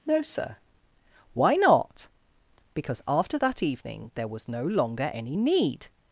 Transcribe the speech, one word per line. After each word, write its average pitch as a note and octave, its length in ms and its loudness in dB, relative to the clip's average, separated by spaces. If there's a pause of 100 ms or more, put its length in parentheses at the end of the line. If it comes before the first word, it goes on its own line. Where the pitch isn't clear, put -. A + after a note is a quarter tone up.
"No, D#4 160 2
sir." - 360 0 (760)
"Why E3+ 220 4
not?" D4 520 4 (680)
"Because C3 340 -6
after E3 300 0
that C4 240 0
evening A#2 540 -6
there A2+ 120 -4
was A2 200 -10
no A#2+ 160 -6
longer C3 480 -2
any A#2+ 260 -6
need!" B3 520 0 (240)